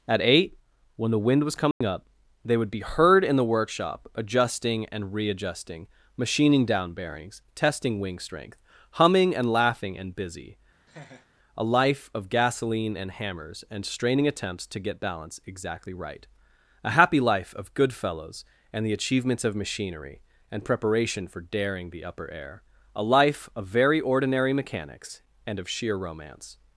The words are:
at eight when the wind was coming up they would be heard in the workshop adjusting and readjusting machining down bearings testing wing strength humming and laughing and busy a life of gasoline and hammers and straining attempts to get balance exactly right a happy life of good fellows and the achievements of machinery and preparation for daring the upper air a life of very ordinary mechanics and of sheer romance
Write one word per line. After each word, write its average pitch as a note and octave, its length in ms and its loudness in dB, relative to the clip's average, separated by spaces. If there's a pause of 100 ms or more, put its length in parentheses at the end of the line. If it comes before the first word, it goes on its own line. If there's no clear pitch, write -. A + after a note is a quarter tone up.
at A2 140 2
eight C#3+ 360 4 (380)
when A2+ 160 0
the A2+ 80 2
wind B2+ 240 4
was D3 120 -4
coming - 300 0
up F#2 220 -4 (360)
they A#2 140 2
would A2+ 140 -2
be A2 100 -6
heard F#3 420 6
in C#3 120 2
the C3 80 4
workshop A2 720 -2
adjusting A#2 720 0
and G2+ 260 -8
readjusting F#2+ 760 -6 (300)
machining C#3+ 480 4
down F#2 280 -2
bearings E2+ 480 -12 (140)
testing C#3 440 0
wing F#2+ 200 -6
strength - 380 -14 (340)
humming F#3 440 6
and A#2+ 160 0
laughing A2+ 460 0
and F#2 180 -10
busy D#2+ 420 -10 (1000)
a G#2 80 -4
life B2+ 500 2
of G2+ 140 -6
gasoline A2+ 720 0
and F#2+ 140 -8
hammers F2 580 -10
and G#2 160 -8
straining C3+ 420 2
attempts F#2 380 -4
to - 140 -10
get F#2 200 -6
balance E2 460 -8
exactly F#2 480 -10
right E2 340 -12 (560)
a G#2+ 60 -2
happy D#3 320 4
life G#2 340 0
of - 180 -12
good C3 200 2
fellows E2 500 -8 (300)
and A2 120 -2
the G#2+ 80 0
achievements B2 520 0
of G#2 100 0
machinery F2 640 -6 (320)
and G#2+ 140 -8
preparation A2 640 0
for - 120 -14
daring F#2 520 -4
the D#2+ 120 -14
upper E2+ 260 -10
air D2+ 320 -14 (320)
a G#2 100 -4
life C#3+ 520 4
of G#2 100 -8
very C3 360 4
ordinary C3 500 2
mechanics F#2 680 -6 (240)
and G#2 120 -4
of F#2+ 120 -8
sheer A2 260 -2
romance D#2+ 640 -10 (200)